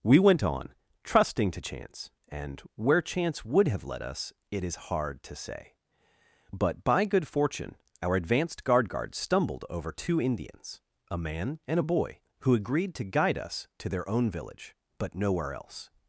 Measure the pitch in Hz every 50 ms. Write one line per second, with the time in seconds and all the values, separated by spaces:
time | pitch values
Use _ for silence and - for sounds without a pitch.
0 | - 104 131 180 190 202 185 147 107 85 69 65 - - - _ _ _ _ _
1 | _ - - - 110 - - - 110 92 - - - - - 62 - - - -
2 | - - _ _ _ _ - 71 71 - - - - - _ - 110 127 151 175
3 | - - - 180 175 170 147 - - 110 131 190 208 156 104 78 69 67 64 62
4 | 60 62 67 - - - _ _ _ _ 104 98 90 87 - - - - 92 78
5 | 76 73 69 67 - - 71 - - - - - - - _ _ _ _ _ _
6 | _ _ _ _ _ _ _ _ _ _ - 90 101 87 71 - - 127 123 165
7 | 214 196 202 190 156 - - 143 147 143 - - - - 85 _ _ _ _ -
8 | - 90 92 95 82 85 117 131 165 165 - - - - 123 127 120 - - 64
9 | 58 55 - - - - 180 196 170 110 69 64 - - - 85 73 80 - -
10 | - - 170 160 120 131 123 90 73 - - - - - - - _ _ _ _
11 | _ _ 95 85 82 78 78 80 90 123 156 156 _ - 156 170 151 156 175 151
12 | - - - _ _ _ _ _ - 131 123 110 104 110 131 160 190 190 - -
13 | 101 95 - 143 170 190 135 - - - - - - _ _ _ - 90 87 90
14 | - - 107 120 123 110 87 82 62 53 - - - - _ _ _ _ _ _
15 | 101 92 - 90 101 101 95 87 76 69 69 - - - - - - - _ _
16 | _